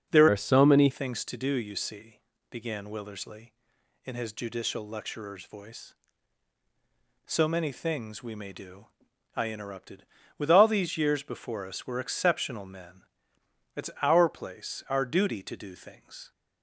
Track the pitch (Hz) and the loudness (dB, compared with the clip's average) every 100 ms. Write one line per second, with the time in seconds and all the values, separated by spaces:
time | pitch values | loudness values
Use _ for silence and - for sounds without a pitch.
0 | _ 156 156 104 - 131 143 143 143 - | _ 8 8 6 4 8 8 8 6 2
1 | 135 117 - 117 131 135 104 98 - 104 | -8 -8 -10 -6 -2 -2 -4 -8 -8 -12
2 | 113 _ _ _ _ 117 113 107 101 107 | -18 _ _ _ _ -10 -6 -8 -6 -8
3 | 101 98 - 107 117 _ _ _ _ _ | -8 -12 -12 -14 -18 _ _ _ _ _
4 | - 120 113 - 117 117 113 120 104 107 | -10 -8 -8 -6 -6 -4 -6 -8 -8 -10
5 | - 123 104 98 - 104 104 117 - _ | -8 -10 -10 -12 -14 -16 -16 -18 -20 _
6 | _ _ _ _ _ _ _ _ _ _ | _ _ _ _ _ _ _ _ _ _
7 | _ _ - - 156 165 156 - 165 151 | _ _ -6 0 0 0 -4 -4 -6 -4
8 | 110 107 120 107 101 95 92 95 110 _ | -6 -10 -10 -10 -10 -12 -14 -16 -20 _
9 | _ _ _ - 113 107 101 95 - 98 | _ _ _ -6 -4 -6 -8 -10 -14 -18
10 | _ _ _ _ 147 175 214 214 170 - | _ _ _ _ 6 8 8 4 -2 0
11 | 151 147 - 120 - 110 95 - - 123 | 0 0 -4 -10 -6 -6 -6 -10 -6 -6
12 | 127 - 180 165 - 117 95 95 90 95 | -6 0 0 2 -4 -8 -10 -14 -16 -20
13 | _ _ _ _ _ _ _ - - - | _ _ _ _ _ _ _ -10 -10 -2
14 | 143 170 170 - 98 101 - - - 135 | 4 6 6 0 -12 -10 -12 -14 -2 -2
15 | 127 165 202 107 - 107 101 90 - 90 | 2 0 0 -2 -8 -10 -10 -14 -16 -20
16 | _ - - _ _ _ | _ -20 -20 _ _ _